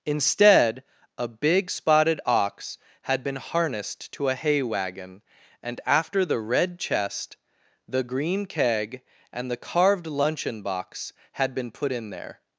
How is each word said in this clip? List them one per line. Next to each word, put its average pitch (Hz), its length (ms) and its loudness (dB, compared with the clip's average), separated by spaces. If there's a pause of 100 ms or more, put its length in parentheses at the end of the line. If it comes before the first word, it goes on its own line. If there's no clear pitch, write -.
Instead, 147 760 4 (340)
a 120 100 -4
big 165 440 0
spotted 156 560 4
ox 107 520 0 (240)
had 135 200 -2
been 135 140 -4
harnessed 135 800 -4
to 139 160 -2
a 131 40 0
hay 147 280 0
wagon, 95 600 -6 (400)
and 120 240 -8
after 165 380 2
the 143 160 0
red 147 400 -2
chest, - 560 -4 (500)
the 127 180 -2
green 156 420 -2
keg, 120 560 -2 (300)
and 127 200 -6
the 123 60 -2
carved 180 480 2
luncheon 143 560 -2
box 95 500 -6 (220)
had 135 200 -2
been 123 160 -4
put 135 220 -4
in 117 180 -6
there. 98 300 -12 (180)